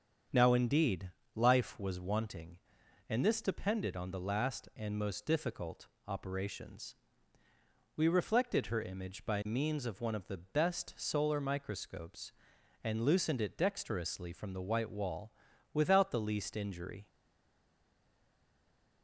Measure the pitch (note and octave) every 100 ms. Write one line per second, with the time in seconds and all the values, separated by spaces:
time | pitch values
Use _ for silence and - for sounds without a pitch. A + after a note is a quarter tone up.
0 | _ _ _ B2+ B2 B2 A#2+ C#3+ D3 F2+
1 | F#2 _ _ A2 A#2+ C3 - - G2 F2+
2 | F#2 G#2+ A2 F2+ E2 E2+ _ _ _ _
3 | - A2+ F3 A3+ - - G3 A3+ A2+ F2+
4 | F#2 F#2 F#2 G#2 B2+ - - - G#2+ G#2
5 | G#2 - - D#3+ B2 - E2+ - - _
6 | - G2 F#2+ F#2 G2+ - - F#2+ - -
7 | _ _ _ _ _ _ _ _ _ -
8 | D#3+ F3 - A3+ A#3 D3 - A#2 G2 F#2
9 | F#2+ - - G#2 G#2 A#2+ D3+ D3+ B2 G2
10 | A#2 G#2+ - F#2 F2+ D3 F3 E3+ - -
11 | - D3 D3+ D3 C#3 C#3 - G2 - F2+
12 | E2+ - - _ - _ _ _ A2+ A2
13 | A#2+ F3 - C3 G#2 - F#3+ - - G2
14 | E2 - F2+ F2 G2 F#2 F#2 A2+ G#2+ G2+
15 | F#2+ E2+ A2 _ - _ _ D3+ D3+ F#3+
16 | F#3+ A#2+ G#2+ G#2+ - G#2+ G#2 F2 F2 F#2
17 | - _ _ _ _ _ _ _ _ _
18 | _ _ _ _ _ _ _ _ _ _